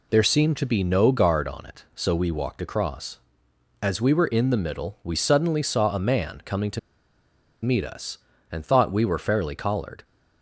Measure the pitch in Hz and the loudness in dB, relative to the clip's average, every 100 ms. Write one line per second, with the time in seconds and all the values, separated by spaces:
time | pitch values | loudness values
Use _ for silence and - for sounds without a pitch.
0 | _ 110 107 147 156 151 127 107 90 95 | _ 2 4 2 2 0 0 0 2 4
1 | 113 127 90 80 71 - - - - - | 4 6 2 2 -2 -8 -14 -20 -20 -6
2 | - 85 87 76 69 - 80 107 90 71 | -2 0 0 -2 -6 -6 -6 -2 -4 -6
3 | - - _ _ _ _ _ _ 101 92 | -14 -16 _ _ _ _ _ _ -4 0
4 | 123 151 175 113 127 120 82 67 80 - | 2 2 2 2 2 0 -2 -4 -8 -8
5 | 85 82 - 143 170 156 - 120 107 95 | -4 -4 2 2 2 -2 -2 0 0 0
6 | 101 127 147 - - - 104 - _ _ | 0 0 -2 -10 -6 -4 -4 -6 _ _
7 | _ _ _ _ _ _ 117 120 65 - | _ _ _ _ _ _ -2 -2 -2 -10
8 | - - _ _ _ 82 78 135 113 101 | -14 -14 _ _ _ -10 2 4 4 2
9 | 113 80 - 107 78 73 101 104 - - | 0 0 0 0 -2 -4 -4 -4 -6 -16
10 | _ _ _ _ | _ _ _ _